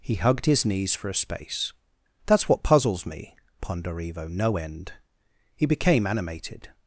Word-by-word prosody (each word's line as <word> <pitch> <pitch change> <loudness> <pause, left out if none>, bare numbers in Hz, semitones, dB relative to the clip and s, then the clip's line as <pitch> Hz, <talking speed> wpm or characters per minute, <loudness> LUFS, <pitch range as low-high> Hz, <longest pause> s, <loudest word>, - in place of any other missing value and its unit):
He 115 - -4
hugged 125 - 0
his 145 -6 +6
knees 95 -2 +2
for 100 - -8
a - - -7
space. - - 0 0.5
"That's 210 0 +4
what - - +1
puzzles 125 - +3
me, - - -13 0.3
Ponderevo, 85 -1 -9
no 105 +5 -2
end." 80 +1 -10 0.6
He 150 - 0
became 150 - +1
animated. 85 -6 -7
100 Hz, 150 wpm, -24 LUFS, 85-125 Hz, 0.6 s, his